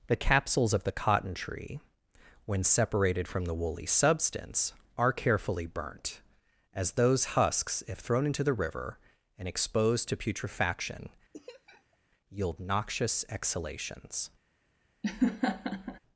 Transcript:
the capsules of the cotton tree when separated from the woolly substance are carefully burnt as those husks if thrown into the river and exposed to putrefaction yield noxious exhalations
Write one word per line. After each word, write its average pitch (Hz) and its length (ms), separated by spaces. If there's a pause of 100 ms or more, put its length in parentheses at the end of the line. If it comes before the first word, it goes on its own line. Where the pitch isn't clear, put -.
the 120 80
capsules 131 580
of 92 100
the 95 80
cotton 101 420
tree - 460 (680)
when 98 180
separated 92 640
from 92 180
the 85 80
woolly 82 320
substance - 880 (240)
are 123 160
carefully 95 540
burnt - 540 (520)
as 95 200
those 123 440
husks - 500
if 95 120
thrown 123 260
into 147 180
the 139 120
river 78 440 (380)
and 92 100
exposed 110 640
to - 80
putrefaction - 920 (1200)
yield 95 300
noxious 98 720
exhalations - 1000 (1900)